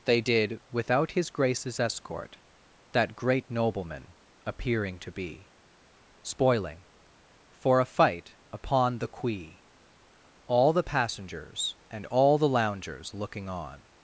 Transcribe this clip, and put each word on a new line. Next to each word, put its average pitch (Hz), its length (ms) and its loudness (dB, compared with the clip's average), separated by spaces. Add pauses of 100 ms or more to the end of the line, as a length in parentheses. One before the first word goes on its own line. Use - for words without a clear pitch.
They 120 160 4
did 113 400 2 (120)
without 123 400 0
his 175 180 -2
Grace's 127 500 -2
escort, - 580 -6 (540)
that 113 240 2
great 127 340 0
nobleman 98 640 -4 (320)
appearing 104 540 -4
to - 120 -12
be" 90 380 -10 (720)
spoiling" 98 600 0 (720)
for 131 280 4
a 127 60 2
fight 101 500 0 (160)
upon 123 480 0
the 113 80 -4
quay, 95 560 -6 (840)
all 123 260 6
the 165 120 2
passengers 98 920 -4 (140)
and 107 160 -10
all 139 320 6
the 151 100 4
loungers 101 680 -2
looking 101 360 -8
on. 76 320 -10 (220)